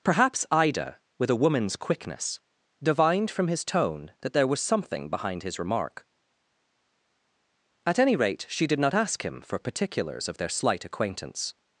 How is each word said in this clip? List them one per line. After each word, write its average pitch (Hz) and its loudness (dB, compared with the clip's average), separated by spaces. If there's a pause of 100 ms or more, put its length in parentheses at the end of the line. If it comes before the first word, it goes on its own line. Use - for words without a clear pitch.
Perhaps 208 2
Ida, 156 2 (220)
with 123 2
a 127 4
woman's 120 2
quickness, - -6 (420)
divined 160 2
from 180 0
his 170 -2
tone 80 -2 (120)
that - -6
there 139 4
was 139 0
something 76 -2
behind 92 -4
his 92 -6
remark, 90 -4 (1800)
at 175 2
any 262 6
rate 104 0
she - 0
did 147 0
not 143 2
ask 208 -2
him 65 -6
for - -6
particulars 82 -4
of 85 -8
their 87 -2
slight 110 0
acquaintance. - -6 (280)